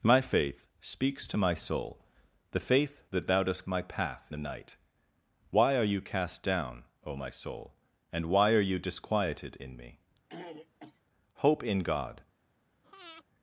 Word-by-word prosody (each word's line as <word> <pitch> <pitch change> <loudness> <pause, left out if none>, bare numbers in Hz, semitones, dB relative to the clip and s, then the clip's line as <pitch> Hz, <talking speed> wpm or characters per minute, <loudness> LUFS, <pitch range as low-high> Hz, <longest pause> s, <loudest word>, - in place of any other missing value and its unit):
My 120 +4 +9
faith 75 - 0
speaks 135 +1 -1
to - - -3
my 90 -4 +3
soul 80 - -3 0.5
the - - +1
faith 145 +3 +2
that 95 -2 -2
thou 95 +1 +4
dost 95 0 -2
my 95 -1 -1
path - - -5
the 75 - -7
night: 75 - -9 0.7
"Why 135 - +5
are 120 - +3
you 100 -2 +1
cast 90 -2 -3
down, 75 -11 -2 0.2
O - - -6
my 70 0 -7
soul, - - -5 0.4
and 85 -1 -2
why 100 +4 +6
are 110 -2 +7
you 95 -2 0
disquieted - - -2
in 65 -2 -13
me? - - -18 1.3
Hope 150 +2 +3
in 100 -6 0
God." 75 -5 -3
95 Hz, 145 wpm, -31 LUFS, 80-110 Hz, 1.3 s, My